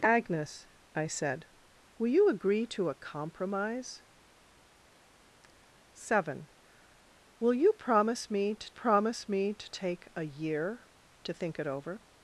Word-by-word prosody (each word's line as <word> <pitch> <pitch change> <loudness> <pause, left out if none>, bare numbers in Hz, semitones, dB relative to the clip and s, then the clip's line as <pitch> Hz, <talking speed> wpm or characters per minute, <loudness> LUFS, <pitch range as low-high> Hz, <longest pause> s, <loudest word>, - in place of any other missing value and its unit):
Agnes," 195 -9 +3 0.3
I 155 0 0
said, 160 - -2 0.5
will 230 - +1
you 370 +12 +7
agree 215 - +3
to 195 -7 -1
a - - -4
compromise 195 - -5 1.9
seven - - 0 0.9
Will 240 +1 +5
you 375 +12 +7
promise 230 - +3
me 205 0 +1
to 215 - -11
promise 220 +1 +2
me 200 0 +1
to 210 - -12
take 180 -3 -5
a 170 - -4
year 155 - -4 0.4
to 175 - -5
think 170 -2 -6
it 155 - -4
over? 145 +9 -6
200 Hz, 125 wpm, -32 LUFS, 165-230 Hz, 1.9 s, you